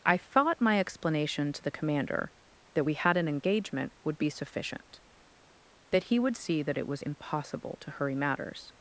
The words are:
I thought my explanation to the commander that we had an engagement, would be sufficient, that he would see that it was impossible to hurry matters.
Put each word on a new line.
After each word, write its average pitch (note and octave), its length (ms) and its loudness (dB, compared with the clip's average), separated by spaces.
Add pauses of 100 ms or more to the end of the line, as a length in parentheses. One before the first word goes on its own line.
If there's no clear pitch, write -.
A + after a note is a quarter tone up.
I F3+ 120 6
thought D4 420 2
my G#3+ 200 4
explanation D3+ 720 0
to - 80 -8
the D3 100 -2
commander - 600 -2 (420)
that D3 120 2
we D3+ 100 2
had F3 240 2
an E3+ 120 2
engagement, D3 640 -2 (100)
would D#3 160 -2
be D3+ 100 0
sufficient, - 720 -8 (920)
that F#3 140 4
he A#3+ 140 4
would B3 180 2
see D#3 260 0
that C#3+ 140 -2
it - 100 -4
was C#3+ 160 -4
impossible - 800 -6
to D3+ 100 -10
hurry C#3 240 -2
matters. - 680 -4